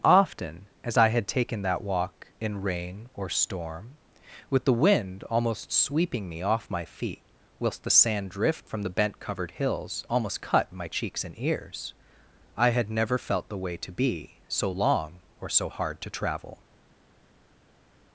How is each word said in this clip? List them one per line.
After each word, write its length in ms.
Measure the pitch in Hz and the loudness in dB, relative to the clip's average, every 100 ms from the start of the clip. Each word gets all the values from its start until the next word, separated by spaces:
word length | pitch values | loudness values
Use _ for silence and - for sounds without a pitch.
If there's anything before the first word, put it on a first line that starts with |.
Often 600 | - 185 190 - 80 82 98 _ | 8 6 6 -4 -8 -8 -18 _
as 140 | 120 117 | 0 4
I 120 | 113 | 4
had 180 | 117 101 | 4 0
taken 340 | 127 120 107 | -2 -2 -2
that 220 | 95 87 | -2 -2
walk 420 | 101 92 90 _ - _ | 0 -2 -2 _ -20 _
in 240 | 110 101 | -6 -4
rain 440 | 95 87 87 98 120 | -4 -4 -6 -10 -14
or 160 | - 95 | -8 -4
storm, 720 | - - 92 82 82 113 147 _ _ - - - | -2 -2 -2 -6 -8 -12 -18 _ _ -20 -20 -2
with 160 | 135 | 0
the 80 | - | 2
wind 500 | 117 170 170 95 95 - | 4 4 4 0 -10 -2
almost 420 | 113 117 110 - | 0 2 -2 0
sweeping 560 | - - 147 175 120 95 | 0 2 2 0 -2 -4
me 140 | 82 | -4
off 300 | 95 110 - | 0 0 0
my 140 | 90 | -6
feet 360 | 82 - 113 - _ _ _ _ | -6 -6 -6 -6 _ _ _ _
whilst 240 | - - | -2 -2
the 80 | - | 4
sand 400 | - 117 104 98 | 6 6 2 -4
drift 360 | 95 117 160 - | 0 0 0 -6
from 140 | 107 | -4
the 80 | 98 | 0
bent 300 | 90 104 - | 2 0 0
covered 320 | - 92 90 | -8 -4 -4
hills 520 | - 135 85 90 - - | -2 0 0 -4 -10 -2
almost 320 | 120 107 - | 0 0 -6
cut 300 | - 151 - | 2 2 2
my 160 | 92 87 | -6 -6
cheeks 360 | - 104 - | -4 -4 -6
and 140 | 87 82 | -8 -4
ears, 560 | 139 147 82 - - - - - - _ - - | -2 -2 -6 -12 -12 -14 -20 -20 -20 _ -14 2
I 140 | 120 | 4
had 180 | 120 107 | 4 0
never 300 | 110 113 127 | 0 0 0
felt 300 | - 95 - | 0 -2 -2
the 100 | 101 | -6
way 180 | 92 87 | -4 -4
to 140 | - | -8
be 480 | 90 135 85 - _ _ | 0 0 0 -6 _ _
so 240 | - 101 | -2 -2
long 500 | 90 117 120 80 87 _ _ | 2 2 2 -2 -12 _ _
or 80 | 95 | 0
so 180 | - 87 | 0 0
hard 320 | - 87 80 | -2 -4 -4
to 100 | 104 | -8
travel. 480 | - 95 78 80 - _ _ _ _ _ _ _ _ _ _ _ _ _ _ _ | -4 -2 -2 -8 -16 _ _ _ _ _ _ _ _ _ _ _ _ _ _ _